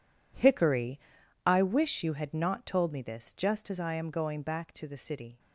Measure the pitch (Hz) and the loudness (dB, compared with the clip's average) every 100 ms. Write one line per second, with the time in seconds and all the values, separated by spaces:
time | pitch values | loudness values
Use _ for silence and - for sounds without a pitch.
0 | _ _ _ - 269 262 165 127 120 135 | _ _ _ 6 6 6 2 2 -2 -8
1 | - - _ _ - 185 190 240 311 - | -16 -20 _ _ 2 4 4 2 2 0
2 | 160 147 147 160 170 196 - 185 170 147 | -2 -2 -4 0 0 -2 -2 0 0 -2
3 | 120 113 - - 196 214 - 180 170 160 | -8 -10 -10 -2 0 0 -4 -4 -4 -4
4 | 160 165 156 151 147 160 165 - 147 139 | -4 -2 -2 -2 -4 -6 -6 -12 -10 -8
5 | - 143 117 120 _ | -6 -6 -8 -16 _